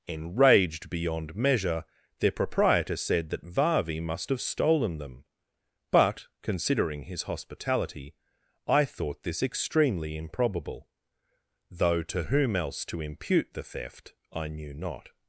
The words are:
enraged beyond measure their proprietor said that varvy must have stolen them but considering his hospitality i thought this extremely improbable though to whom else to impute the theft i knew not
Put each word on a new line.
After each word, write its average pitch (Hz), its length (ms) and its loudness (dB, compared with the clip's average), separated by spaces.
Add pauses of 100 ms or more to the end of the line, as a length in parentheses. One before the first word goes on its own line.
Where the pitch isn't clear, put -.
enraged 90 800 4
beyond 82 460 -2
measure 95 500 0 (340)
their 101 120 4
proprietor 98 640 2
said 82 360 -2
that 80 140 -4
varvy 87 560 0
must 82 300 -6
have 131 120 0
stolen 139 560 0
them 67 260 -12 (680)
but 107 340 4 (160)
considering 90 600 -2
his 85 200 -10
hospitality 80 880 -4 (540)
i 147 160 4
thought - 400 -6
this 82 180 -2
extremely 107 760 0
improbable 78 720 -4 (840)
though 85 340 2
to 87 200 -2
whom 123 320 2
else 78 300 -2
to 85 140 -6
impute 78 540 -2
the 76 100 -6
theft - 500 -12 (180)
i 80 160 -4
knew 76 260 -8
not 78 360 -6 (180)